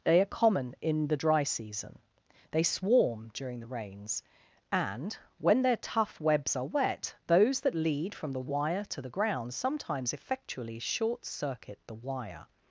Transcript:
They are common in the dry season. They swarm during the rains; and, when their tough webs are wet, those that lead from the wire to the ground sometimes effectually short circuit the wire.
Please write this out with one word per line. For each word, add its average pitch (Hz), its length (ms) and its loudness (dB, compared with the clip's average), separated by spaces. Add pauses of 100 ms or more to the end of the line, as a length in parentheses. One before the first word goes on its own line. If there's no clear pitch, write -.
They 170 180 6
are 196 40 4
common 165 560 2
in 156 260 2
the 147 100 2
dry 156 260 4
season. - 560 -8 (520)
They 160 120 2
swarm 147 720 2
during 123 260 -6
the 117 80 -10
rains; 104 560 -8 (480)
and, 143 460 -4 (220)
when 208 220 6
their 247 160 2
tough - 420 -4
webs 151 360 2
are 131 100 -2
wet, 190 500 -2 (120)
those 214 340 6
that 233 140 0
lead 160 400 0
from 139 180 -6
the 131 60 -2
wire 147 460 -2
to - 160 -8
the 127 80 -10
ground 135 440 -2
sometimes 156 600 -4
effectually 117 640 -6
short 226 460 -4
circuit - 600 -8
the 113 60 -10
wire. 113 540 -8 (220)